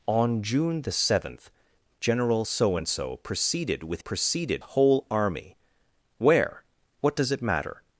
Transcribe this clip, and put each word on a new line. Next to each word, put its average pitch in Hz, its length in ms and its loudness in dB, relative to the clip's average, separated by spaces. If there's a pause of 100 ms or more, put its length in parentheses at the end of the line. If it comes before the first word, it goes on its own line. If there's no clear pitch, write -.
"On 113 340 2
June 151 400 -2
the 101 100 -6
Seventh 80 600 -2 (480)
General 117 440 2
So 104 360 0
and 80 100 -4
so 65 300 -6
proceeded 101 680 -4
with 82 200 -6
proceeded - 640 -4
whole 135 520 4
army" 104 440 -2 (640)
where? 135 460 2 (360)
What - 160 0
does 135 160 0
it 131 120 -4
matter? 87 400 -4 (160)